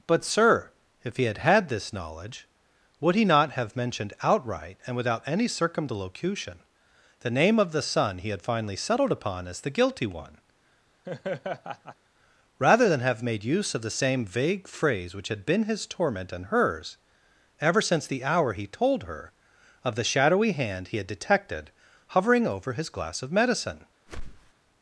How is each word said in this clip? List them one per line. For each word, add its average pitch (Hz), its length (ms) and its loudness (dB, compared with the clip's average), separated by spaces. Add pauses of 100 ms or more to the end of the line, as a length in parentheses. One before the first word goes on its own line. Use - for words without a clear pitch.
But, 165 160 4
sir, 208 480 4 (320)
if 123 140 -6
he 131 60 2
had 110 160 -2
had 160 300 4
this 113 240 -4
knowledge, 87 560 -12 (500)
would 170 160 4
he 220 100 4
not 156 280 6
have 117 220 -4
mentioned 120 460 -2
outright 110 640 0
and 123 100 -4
without 120 320 -2
any 196 200 0
circumlocution 139 1160 -4 (560)
the - 100 -4
name 180 300 6
of 180 140 2
the 147 80 0
son 110 360 0
he 104 120 -6
had 98 120 -6
finally 110 360 -2
settled 240 340 0
upon 90 340 -4
as 90 140 -12
the 143 100 -6
guilty 247 360 0
one, 85 340 -10 (2250)
rather 214 280 6
than 151 140 2
have 120 220 0
made 113 200 -2
use 160 320 -2
of 123 60 -4
the 110 80 -6
same 131 360 0
vague 120 420 -2
phrase 95 460 -2
which 98 140 -10
had 113 180 -6
been 196 180 2
his 214 220 -4
torment 104 460 -4
and 90 140 -8
hers, 101 500 0 (640)
ever 175 220 2
since 160 260 0
the 131 160 -4
hour 143 300 2
he 101 120 -6
told 247 380 -2
her 82 300 -12 (500)
of 123 120 -2
the 117 80 -2
shadowy 180 500 4
hand 101 360 -4
he - 80 -4
had 98 100 -4
detected 98 640 -2 (380)
hovering 233 360 4
over 113 280 -4
his 156 160 -6
glass 80 320 -6
of 131 100 -8
medicine? 190 540 0 (960)